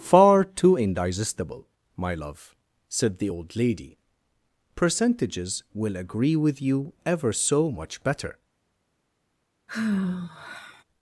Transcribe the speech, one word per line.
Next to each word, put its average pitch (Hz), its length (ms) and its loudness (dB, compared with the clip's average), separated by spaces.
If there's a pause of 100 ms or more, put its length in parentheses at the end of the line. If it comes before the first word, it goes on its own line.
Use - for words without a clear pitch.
"Far 196 400 8
too 185 340 4
indigestible, 92 880 -4 (280)
my 90 200 -4
love!" 76 400 -14 (340)
said 104 300 -2
the 101 100 -2
old 85 260 -8
lady. 110 440 -2 (760)
"Percentages 165 880 -2 (120)
will 104 240 -4
agree 117 400 0
with 151 240 0
you 135 320 -2 (100)
ever 160 280 0
so 147 400 0
much - 320 -12
better!" - 360 -4 (2750)